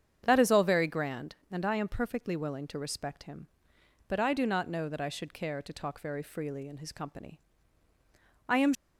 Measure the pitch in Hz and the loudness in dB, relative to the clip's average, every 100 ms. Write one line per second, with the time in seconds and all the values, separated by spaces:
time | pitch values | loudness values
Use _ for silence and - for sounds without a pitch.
0 | _ _ - 254 240 214 185 175 165 156 | _ _ 4 6 8 8 8 4 4 0
1 | 143 127 151 - _ 180 190 220 208 - | -2 -4 -10 -14 _ -4 0 0 -2 -2
2 | 240 240 - 165 151 139 147 151 147 - | -2 -4 -4 -2 -2 -4 -6 -6 -6 -6
3 | 143 - - 147 - _ _ _ _ _ | -8 -10 -14 -14 -16 _ _ _ _ _
4 | _ 190 240 277 240 190 - 165 156 147 | _ 0 0 2 2 2 0 -4 -4 -4
5 | 143 - 151 - 160 143 - 156 151 - | -6 -6 -10 -6 -6 -6 -8 -8 -8 -6
6 | 151 143 147 - 147 139 139 143 156 - | -6 -6 -6 -6 -6 -6 -10 -12 -14 -10
7 | 147 - - 160 _ _ _ _ _ _ | -12 -10 -16 -18 _ _ _ _ _ _
8 | _ _ _ _ - 247 277 269 _ | _ _ _ _ 0 4 4 2 _